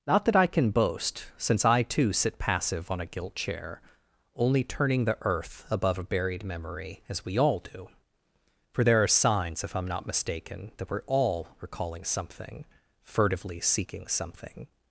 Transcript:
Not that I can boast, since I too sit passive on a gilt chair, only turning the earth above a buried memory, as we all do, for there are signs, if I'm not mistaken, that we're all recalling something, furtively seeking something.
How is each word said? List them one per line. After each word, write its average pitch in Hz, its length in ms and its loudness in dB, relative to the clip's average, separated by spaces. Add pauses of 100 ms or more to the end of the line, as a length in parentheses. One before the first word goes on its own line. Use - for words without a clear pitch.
Not 147 180 4
that 202 100 4
I 185 120 8
can 123 240 4
boast, - 560 0 (100)
since - 260 2
I 120 200 4
too 120 280 2
sit - 280 0
passive 92 500 -2
on 92 100 -2
a 87 60 -4
gilt 87 300 -10
chair, 82 460 -8 (540)
only 131 280 4
turning 131 420 0
the 107 160 2
earth - 480 -2
above 95 300 0
a 90 40 -6
buried 92 400 -2
memory, 85 640 -8
as - 160 -6
we 92 140 -2
all 127 220 2
do, - 300 -14 (840)
for 123 120 0
there 113 200 6
are 98 40 4
signs, 92 560 2
if - 120 -10
I'm 92 120 -2
not 90 200 -6
mistaken, 92 680 -6
that - 120 -8
we're 101 160 -4
all 110 440 0 (100)
recalling 85 440 -8
something, - 640 -8 (380)
furtively 92 560 0
seeking 92 480 -2
something. - 600 -6 (240)